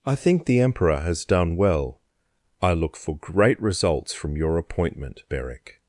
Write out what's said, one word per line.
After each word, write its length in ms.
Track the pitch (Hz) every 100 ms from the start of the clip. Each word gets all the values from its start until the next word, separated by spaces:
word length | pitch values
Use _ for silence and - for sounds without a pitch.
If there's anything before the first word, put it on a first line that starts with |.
"I 100 | -
think 300 | 139 175 175
the 140 | - 123
emperor 420 | 127 123 87 73
has 240 | 82 82
done 300 | - 92 85
well, 460 | 85 101 78 67 - _ _ _ _ _ _
I 120 | 92
look 240 | 85 80 -
for 220 | - 73
great 420 | - 90 110 -
results 520 | 107 90 92 73 -
from 220 | - 78 76
your 220 | 80 82
appointment, 640 | - - 85 67 67 - _
Beric. 480 | 69 64 62 - _